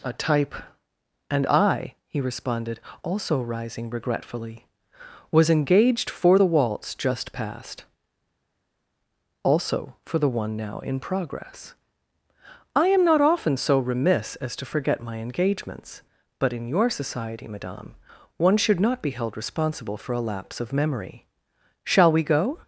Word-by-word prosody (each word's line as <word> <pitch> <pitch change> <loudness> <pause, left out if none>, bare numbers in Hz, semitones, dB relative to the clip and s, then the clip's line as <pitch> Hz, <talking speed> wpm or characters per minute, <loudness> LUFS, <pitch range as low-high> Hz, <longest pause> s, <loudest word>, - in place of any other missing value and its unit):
a 125 - -5
type 145 0 +1 0.7
And - - +1
I," - - +3
he - - -4
responded, 120 -3 -4 0.2
also 175 -6 -1
rising 115 -1 -6
regretfully," 115 0 -6 0.6
was 160 +1 +6
engaged 190 - +4
for 180 +1 +5
the 195 0 +7
waltz 140 - +1
just - - -3
past; - - -9 1.6
also - - 0
for - - -1
the 150 -3 +2
one 110 -3 -3
now 110 -1 -7
in 135 0 -4
progress. 185 +2 -7 1.0
I 325 - +5
am 380 -1 +5
not 320 -3 +5
often 290 - +3
so 135 +1 +3
remiss 130 +8 0
as 130 -3 -6
to 140 - -7
forget 140 -4 -1
my 115 -1 -8
engagements, 175 - -3 0.4
but 130 -2 +1
in 120 0 -7
your 210 - +2
society, 115 - -6
Madame, 100 -4 -11 0.4
one 185 +5 +5
should 210 -3 +3
not 240 +6 +1
be 145 - -2
held 115 -3 -5
responsible 135 -2 -4
for 120 +4 -6
a 120 - -2
lapse 105 -1 -6
of 120 - -6
memory. 140 -8 -3 0.6
Shall 175 -3 +6
we 160 0 +3
go?" 165 - +1
135 Hz, 140 wpm, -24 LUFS, 115-175 Hz, 1.6 s, the